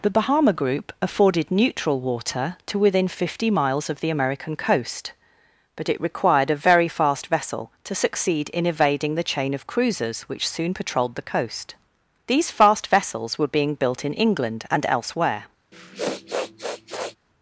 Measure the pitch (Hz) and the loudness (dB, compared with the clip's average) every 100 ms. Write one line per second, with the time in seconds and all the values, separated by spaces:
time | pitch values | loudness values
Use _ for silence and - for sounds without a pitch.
0 | 208 208 214 294 277 165 135 139 - - | 2 2 2 4 4 2 -2 -2 -6 -6
1 | 185 - 196 170 151 190 254 - 160 135 | -6 4 4 4 0 2 2 0 -2 -2
2 | 127 120 - 127 143 185 - 202 202 185 | -2 -4 -4 -4 -4 -6 -6 2 4 4
3 | 185 - 175 - 226 190 139 139 147 143 | 0 -2 -6 -2 0 2 2 0 -4 -4
4 | 160 156 131 135 - 156 - 165 117 - | -2 0 0 -2 -6 -6 0 0 0 -10
5 | - - _ _ _ _ _ - 165 - | -14 -18 _ _ _ _ _ -8 -4 -2
6 | 165 - 185 147 139 147 185 175 170 - | -4 0 4 4 2 2 4 4 4 2
7 | 151 139 - 160 - - - _ - 196 | 0 0 -2 -2 -2 -8 -10 _ -8 -2
8 | - - - 156 147 175 175 156 143 143 | -2 0 -2 -2 -2 -2 -2 2 2 2
9 | 151 156 170 - 135 139 - - 247 - | -2 -2 -2 -2 -2 -4 -4 0 0 0
10 | 113 113 - - - - 170 185 - 139 | -4 -6 -10 -6 -6 -4 -4 -4 -2 0
11 | 123 123 - 175 117 - - - _ _ | -2 -4 -4 -4 -4 -8 -14 -20 _ _
12 | _ _ - 269 339 - 208 214 - 196 | _ _ 0 0 0 6 6 6 2 0
13 | - 117 117 - 147 151 147 147 127 127 | 0 -6 -6 -2 0 2 0 0 0 0
14 | 143 - 220 180 117 113 - 156 135 127 | -6 0 2 2 -2 -4 -2 0 2 -2
15 | - 160 160 104 - _ _ - - - | -2 -2 -2 -2 -10 _ _ -20 -20 -6
16 | - - - - - - - - - - | -6 -6 -6 -6 -6 -10 -10 -10 -12 -10
17 | - - _ _ | -10 -12 _ _